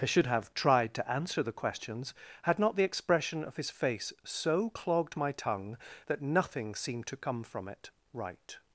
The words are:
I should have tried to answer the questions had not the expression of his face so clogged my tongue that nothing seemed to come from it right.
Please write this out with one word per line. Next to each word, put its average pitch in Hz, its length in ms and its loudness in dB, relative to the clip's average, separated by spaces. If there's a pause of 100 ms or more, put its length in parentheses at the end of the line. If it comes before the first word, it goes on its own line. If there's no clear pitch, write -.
I 135 40 0
should 165 200 4
have 120 300 0
tried 123 400 4
to - 140 -4
answer 151 340 0
the 117 80 0
questions 117 600 -4 (300)
had 170 140 4
not 214 180 4
the 196 80 4
expression 165 600 2
of 151 140 -8
his 151 120 -4
face 123 420 -2 (120)
so 190 500 0
clogged 170 440 0
my 143 160 0
tongue 104 440 -4 (300)
that 147 140 -2
nothing 143 540 0
seemed 120 320 -6
to 135 100 -8
come 120 260 -4
from 101 260 -8
it - 220 -14 (220)
right. 95 440 -8 (180)